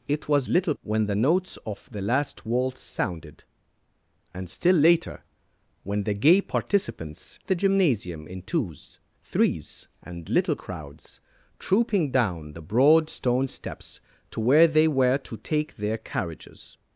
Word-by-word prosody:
It 150 Hz, +1 st, -2 dB
was 145 Hz, -3 st, +2 dB
little 175 Hz, -4 st, +2 dB
when 110 Hz, 0 st, 0 dB
the 100 Hz, -1 st, -1 dB
notes 170 Hz, -, +1 dB
of 105 Hz, -2 st, -7 dB
the 100 Hz, -, -6 dB
last 130 Hz, +4 st, -1 dB
waltz 125 Hz, +3 st, -1 dB
sounded, 80 Hz, -7 st, -3 dB, 0.9 s
and 95 Hz, 0 st, -7 dB
still 180 Hz, -, +3 dB
later 165 Hz, +2 st, +3 dB, 0.6 s
when 100 Hz, +1 st, -2 dB
the 105 Hz, -, -1 dB
gay 155 Hz, -, +5 dB
participants 115 Hz, -, -2 dB
the 190 Hz, -, +2 dB
gymnasium 135 Hz, -, +1 dB
in 95 Hz, 0 st, -8 dB
twos, 95 Hz, -, -4 dB, 0.2 s
threes -, -, -1 dB
and 85 Hz, -2 st, -10 dB
little -, -, +2 dB
crowds 75 Hz, 0 st, -9 dB, 0.4 s
trooping 195 Hz, -, +1 dB
down 85 Hz, -, -1 dB
the 85 Hz, -, -10 dB
broad 145 Hz, -, +4 dB
stone 130 Hz, +2 st, +1 dB
steps -, -, -4 dB, 0.3 s
to -, -, -5 dB
where 140 Hz, +9 st, +6 dB
they 155 Hz, 0 st, +4 dB
were 130 Hz, -2 st, +3 dB
to 120 Hz, -5 st, -10 dB
take 150 Hz, +7 st, -2 dB
their 105 Hz, +1 st, -2 dB
carriages. 100 Hz, -, -7 dB
125 Hz, 140 wpm, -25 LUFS, 100-155 Hz, 0.9 s, where